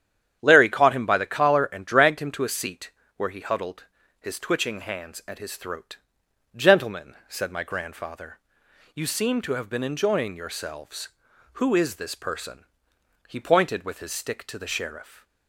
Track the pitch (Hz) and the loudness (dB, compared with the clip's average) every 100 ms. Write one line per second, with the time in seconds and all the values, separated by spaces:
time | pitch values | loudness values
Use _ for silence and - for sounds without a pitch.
0 | _ _ _ _ 131 156 113 - 139 127 | _ _ _ _ 8 10 10 6 4 6
1 | 110 101 95 - 147 143 139 95 95 127 | 2 2 0 2 4 4 0 -6 0 6
2 | 151 151 147 - 127 - - 87 - _ | 6 4 -10 -4 -4 -4 -8 -10 -20 _
3 | _ _ 98 95 - 107 90 92 - _ | _ _ -6 -6 -4 -4 -4 -12 -20 _
4 | _ _ 104 - - 170 123 101 104 95 | _ _ -12 -10 -4 -2 -2 -6 -8 -10
5 | 85 - - 98 101 - 92 82 _ - | -10 -16 -14 -12 -12 -12 -10 -10 _ -20
6 | _ _ _ _ _ 120 139 196 123 92 | _ _ _ _ _ 2 6 6 4 -10
7 | 69 - _ - 92 90 85 95 85 - | -14 -20 _ -8 -6 -6 -6 -6 -8 -10
8 | 85 82 80 - _ _ _ _ _ - | -12 -12 -18 -20 _ _ _ _ _ -8
9 | 156 - 240 247 - 123 107 120 131 147 | -6 -2 -2 -2 -4 -6 -4 -6 -4 -2
10 | 202 202 113 87 85 - 85 76 - - | 0 0 -2 -8 -12 -10 -10 -12 -14 -14
11 | - _ _ _ _ - 262 180 156 95 | -16 _ _ _ _ -4 0 2 0 -4
12 | 85 - - 82 - 65 _ _ _ _ | -12 -10 -8 -8 -12 -16 _ _ _ _
13 | _ _ _ 123 - 175 185 101 92 - | _ _ _ -14 4 4 4 -4 -8 -12
14 | 85 - - 113 - 107 90 - 82 78 | -10 -10 -8 -10 -10 -12 -8 -6 -6 -10
15 | - - _ _ | -18 -20 _ _